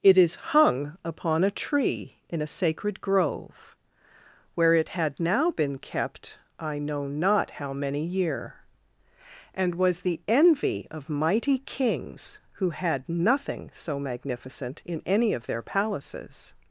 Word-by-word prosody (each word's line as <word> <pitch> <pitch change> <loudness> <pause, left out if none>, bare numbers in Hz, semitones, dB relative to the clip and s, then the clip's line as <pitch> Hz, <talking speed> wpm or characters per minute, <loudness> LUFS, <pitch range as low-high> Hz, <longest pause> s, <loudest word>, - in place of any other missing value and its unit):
It 190 -1 +9
is 175 -3 +7
hung 150 - +3
upon 165 0 0
a 195 - +4
tree 285 +6 -1
in 165 -3 -3
a 150 - -2
sacred 185 +5 -1
grove, 195 -1 -1 0.8
where 165 -1 +5
it 160 -1 +3
had 155 -6 -2
now 205 - +3
been 140 - -1
kept - - -5 0.2
I 155 -2 -4
know 145 -1 -3
not 180 +9 +2
how 140 -2 -6
many 140 +1 -2
year, 175 -3 -2 1.0
and 180 -2 0
was 180 -1 +2
the 180 -3 -1
envy 295 +6 +4
of 155 -2 -10
mighty 195 - +2
kings 260 -2 -3
who 185 -3 -1
had 155 -5 -2
nothing 215 +12 0
so 145 -4 -4
magnificent 130 0 -6
in 170 -2 -5
any 210 +4 +3
of 120 - -4
their 115 - -3
palaces. 195 - -4
170 Hz, 140 wpm, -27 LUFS, 145-195 Hz, 1.0 s, It